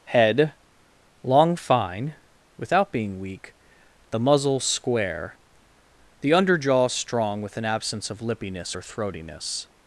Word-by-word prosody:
HEAD 120 Hz, +6 st, +4 dB, 0.7 s
Long, 150 Hz, +7 st, +5 dB
fine, 125 Hz, -, -1 dB, 0.4 s
without 200 Hz, +1 st, +2 dB
being 105 Hz, -7 st, -5 dB
weak, 95 Hz, 0 st, -12 dB, 0.6 s
the 110 Hz, -, -3 dB
muzzle 140 Hz, +1 st, +3 dB
square, 120 Hz, -4 st, -1 dB, 0.9 s
the 140 Hz, -, +1 dB
underjaw 145 Hz, -9 st, +4 dB
strong 110 Hz, -4 st, -2 dB
with 105 Hz, +1 st, -10 dB
an 110 Hz, -, -4 dB
absence 110 Hz, -1 st, -3 dB
of 110 Hz, -, -10 dB
lippiness 100 Hz, -6 st, -6 dB
or 90 Hz, -, -9 dB
throatiness. 85 Hz, -8 st, -7 dB
115 Hz, 115 wpm, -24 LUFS, 105-140 Hz, 0.9 s, Long